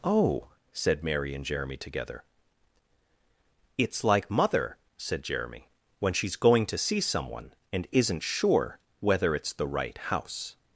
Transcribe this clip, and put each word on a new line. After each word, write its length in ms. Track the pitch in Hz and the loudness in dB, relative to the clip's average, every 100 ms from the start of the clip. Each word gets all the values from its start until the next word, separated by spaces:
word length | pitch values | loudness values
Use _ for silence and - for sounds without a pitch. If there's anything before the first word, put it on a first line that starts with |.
"Oh," 440 | - 220 147 67 - _ _ | 2 4 4 2 -6 _ _
said 300 | - - 76 | -2 0 2
Mary 320 | 80 73 69 | 0 -2 -2
and 100 | 69 | -6
Jeremy 320 | 67 71 67 67 | -4 -4 -4 -8
together. 460 | - 69 60 - _ _ _ _ _ _ _ _ _ _ _ _ _ _ _ - | -8 -8 -8 -10 _ _ _ _ _ _ _ _ _ _ _ _ _ _ _ -4
"It's 260 | 113 - | -2 0
like 280 | 113 101 - | 2 2 2
Mother," 480 | 110 202 87 58 - _ - | 0 2 0 -2 -10 _ -14
said 260 | - 78 | -6 -6
Jeremy, 460 | 67 65 60 58 _ _ _ _ | -4 -6 -6 -12 _ _ _ _
"when 140 | 98 | -2
she's 240 | 92 101 - | 0 -4 4
going 280 | 117 120 | 6 6
to 120 | 110 85 | 2 -2
see 240 | - 208 | -2 -2
someone 520 | - 87 65 57 58 _ _ | -2 -2 -4 -10 -14 _ _
and 160 | 92 - | -6 2
isn't 320 | 131 113 82 | 2 2 -2
sure 560 | - - 208 117 60 - _ _ | -4 0 4 4 2 -10 _ _
whether 360 | 101 95 87 | 2 4 2
it's 180 | 73 - | 0 -4
the 140 | - 71 | -4 -4
right 320 | 71 64 - | -2 -4 -8
house." 560 | - 76 - - - - _ | -4 -4 -4 -12 -12 -16 _